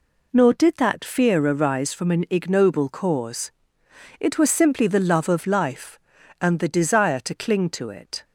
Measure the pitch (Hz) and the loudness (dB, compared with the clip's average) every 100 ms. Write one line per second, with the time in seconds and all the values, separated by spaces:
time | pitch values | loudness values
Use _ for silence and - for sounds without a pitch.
0 | _ _ _ 247 240 240 330 - 226 - | _ _ _ 4 4 6 2 2 -2 -2
1 | - - 247 175 147 143 147 131 139 - | -8 0 2 2 0 0 0 -2 -6 -4
2 | 175 170 175 180 165 190 196 156 139 - | -2 -2 -2 -4 0 2 2 2 -4 -4
3 | 190 143 117 120 - _ _ _ _ - | -4 -4 -6 -10 -12 _ _ _ _ -20
4 | - - 349 - 302 - 302 262 214 202 | -20 -6 -4 0 0 4 2 2 0 2
5 | 180 165 156 170 190 196 147 135 - - | 2 0 2 -2 0 -2 -2 -8 -20 -20
6 | _ _ - _ 175 170 170 180 160 226 | _ _ -20 _ -2 0 0 0 2 2
7 | 196 131 - - - 202 175 - 117 98 | 2 -2 -8 -10 -2 -2 -2 -6 -12 -12
8 | - - _ | -14 -16 _